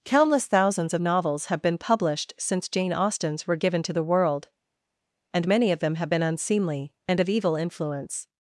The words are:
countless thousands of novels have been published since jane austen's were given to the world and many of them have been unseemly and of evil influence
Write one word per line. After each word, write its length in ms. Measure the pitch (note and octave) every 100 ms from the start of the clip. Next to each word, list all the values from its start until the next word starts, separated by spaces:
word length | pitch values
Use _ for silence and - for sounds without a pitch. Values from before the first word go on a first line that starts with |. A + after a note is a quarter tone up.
countless 440 | - C4+ D#4 C#4+ -
thousands 460 | G3 G3 F#3+ E3
of 80 | F3
novels 480 | F3 F3+ E3+ D3 -
have 140 | E3
been 160 | F3 E3+
published 560 | - A3+ E3 D3 - -
since 300 | - F#3 -
jane 240 | F#3+ F#3
austen's 540 | E3 G3+ - D#3+ D3+ -
were 100 | E3
given 260 | F#3 E3+
to 100 | E3
the 100 | E3+
world 460 | D#3+ F3+ E3+ C#3+ - _ _ _ _ _ _ _ _
and 160 | F3
many 260 | E3+ G#3+ A3+
of 80 | E3
them 160 | D#3
have 160 | D#3+ D#3+
been 140 | E3
unseemly 720 | E3 D#3+ - G#3 F3+ C#3+ C#3 _ -
and 100 | F3+
of 120 | F3+
evil 260 | G#3+ F#3+ D#3
influence 720 | E3+ - D3+ C#3+ - - - _